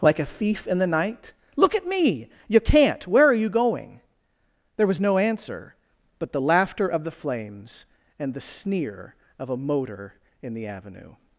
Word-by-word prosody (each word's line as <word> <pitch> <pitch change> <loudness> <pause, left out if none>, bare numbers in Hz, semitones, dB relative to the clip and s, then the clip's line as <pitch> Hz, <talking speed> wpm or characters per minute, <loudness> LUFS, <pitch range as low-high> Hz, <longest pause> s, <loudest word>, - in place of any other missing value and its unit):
Like 155 -2 +5
a 155 - -2
thief 210 +7 -4
in 185 - -1
the 185 - +2
night? 175 +8 -3 0.2
Look 385 +3 +4
at 395 -4 -2
me! 295 - 0 0.2
You 225 +1 +6
can't! 290 -5 +4
Where 285 +11 +7
are 280 -4 +6
you 220 -1 0
going?" 235 +2 -1 0.8
There 215 -1 +3
was 195 0 -1
no 200 -1 +2
answer 225 - -3 0.4
but - - -7
the 140 - -2
laughter 180 +6 +2
of 165 -3 -3
the 165 - -6
flames 115 -8 -9 0.3
and 140 -3 -5
the 140 - -10
sneer 150 - -6 0.2
of 130 0 -10
a 125 - -3
motor 125 -8 -5 0.3
in 125 -3 -10
the 115 -1 -8
Avenue. 100 -2 -14
165 Hz, 180 wpm, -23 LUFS, 130-215 Hz, 0.8 s, Where